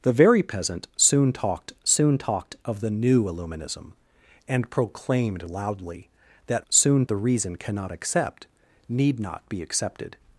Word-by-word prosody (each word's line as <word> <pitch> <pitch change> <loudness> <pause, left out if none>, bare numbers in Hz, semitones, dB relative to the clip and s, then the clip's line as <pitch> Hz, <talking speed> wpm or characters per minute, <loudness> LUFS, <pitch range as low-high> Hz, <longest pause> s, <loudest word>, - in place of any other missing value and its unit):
The 125 - +3
very 200 - +7
peasant 95 - -6
soon 140 -2 +6
talked - - -6
soon 150 -2 +5
talked - - -6
of 110 -3 -6
the 115 - -3
new 120 +3 +3
Illuminism, 85 -3 -9 0.5
and 125 -3 -2
proclaimed 115 -7 -3
loudly 95 -2 -8 0.4
that - - -3
soon 140 -2 +6
the 105 - -2
reason 105 -4 -1
cannot 100 -2 -7
accept 85 - -3 0.4
need 130 +1 0
not 105 - -9
be - - -8
accepted. - - -5
115 Hz, 140 wpm, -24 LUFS, 95-130 Hz, 0.5 s, very